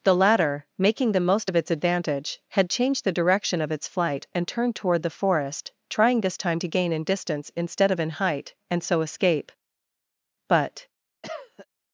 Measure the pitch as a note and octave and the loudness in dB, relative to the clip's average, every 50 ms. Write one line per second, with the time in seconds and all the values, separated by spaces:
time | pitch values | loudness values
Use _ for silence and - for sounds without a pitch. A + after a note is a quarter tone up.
0 | _ G3+ F#3 F3+ F#3+ G3+ A3+ G#3+ E3 D3 C#3+ D3 - _ _ - F#3 G3+ A3+ - | _ 4 4 6 6 4 4 4 2 0 0 -4 -8 _ _ 2 2 2 2 2
1 | C4 A#3 G3 F#3 F3 F3+ F#3+ A3 - - E3+ E3+ D#3+ - E3+ D3+ - F3 F3 F3 | 0 0 2 2 2 2 2 2 0 0 0 0 0 0 -2 0 0 0 0 0
2 | E3+ - C#3+ C#3 C#3+ - - _ _ _ - G3+ F#3 F3+ - - B3 C4+ C#4 - | -2 -2 -4 -4 -4 -8 -12 _ _ _ 0 0 0 0 0 -2 0 0 0 0
3 | - G3+ E3+ F3+ E3 F3 F#3 G#3 - - F#3 E3 D#3 D3 D#3+ - - - - F#3 | -2 -2 0 2 2 2 2 2 0 -2 -2 -2 -2 -2 -4 -6 -6 -6 -4 -2
4 | F3 D#3+ C#3+ C3+ - _ _ F3 F3 - - A#3 A#3+ B3 A3+ - - F#3 F3 E3 | -2 0 -2 -4 -6 _ _ -4 -4 -2 -2 -2 -2 -2 -2 -2 0 0 0 0
5 | D#3+ E3 - - - G3 F3+ D#3 C#3+ C#3 D3 - _ - _ _ _ _ - - | 0 -4 -4 -2 0 2 2 2 0 -2 -8 -10 _ -16 _ _ _ _ 0 2
6 | G#3+ B3 B3+ A#3 G3 F#3 - - - F3+ E3 E3 E3 E3 E3 F#3 F3+ E3+ E3 D#3 | 4 4 4 2 0 -2 -4 -2 -2 -2 -2 -2 -2 -2 0 0 0 0 0 -2
7 | D#3+ - F#3+ F#3+ - - D3+ D3 D3 - _ E3+ F3 E3+ - - G3 G3 F#3+ E3+ | 0 -2 -2 -2 -2 -4 -4 -4 -6 -8 _ -6 -6 -6 2 2 2 2 4 0
8 | D#3+ D#3+ D3+ - G3+ F#3 D3+ C#3 - - _ _ _ _ F3 F3 - - F#3 D#3+ | -2 -4 -2 -2 -2 -2 -2 -4 -6 -12 _ _ _ _ -4 -4 -2 0 0 0
9 | D#3+ D3+ - - - F3+ E3 D3 - - - _ _ _ _ _ _ _ _ _ | 0 -4 -4 0 2 2 2 0 -2 -8 -20 _ _ _ _ _ _ _ _ _
10 | _ _ _ _ _ _ _ _ _ _ F3+ D#3+ C#3+ C3+ _ - - _ _ _ | _ _ _ _ _ _ _ _ _ _ 2 2 2 -2 _ -14 -20 _ _ _
11 | _ _ _ _ - - D#5+ C#5+ C5+ A4+ _ - G3 _ _ _ _ _ | _ _ _ _ -14 -12 -12 -12 -14 _ _ -20 -20 _ _ _ _ _